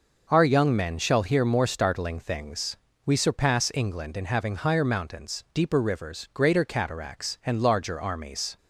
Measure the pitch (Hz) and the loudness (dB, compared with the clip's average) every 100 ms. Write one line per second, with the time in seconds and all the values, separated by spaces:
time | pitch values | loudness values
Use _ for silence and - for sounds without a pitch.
0 | _ _ _ 156 160 135 147 113 87 82 | _ _ _ 6 6 6 4 2 0 -2
1 | - 123 92 139 120 120 127 - 98 92 | 2 2 2 2 2 2 0 2 0 0
2 | 85 85 - 78 76 - - - _ _ | -4 -6 -6 -8 -6 -8 -8 -10 _ _
3 | - 139 - - 143 120 - 147 110 87 | 0 2 2 2 2 2 0 -2 -4 -4
4 | 78 98 95 120 107 98 156 160 135 107 | -8 -6 -2 -2 -2 -2 0 2 2 0
5 | 82 - - - - 151 170 147 110 90 | -4 -12 -10 -12 -6 -2 0 2 0 -2
6 | 78 85 - - 143 175 156 127 85 80 | -6 -12 -14 0 2 2 0 -2 -4 -6
7 | 76 65 - - - 117 123 107 - 80 | -10 -8 -8 -6 -4 0 2 2 -2 -6
8 | 98 85 73 69 - - | -4 -6 -8 -8 -8 -8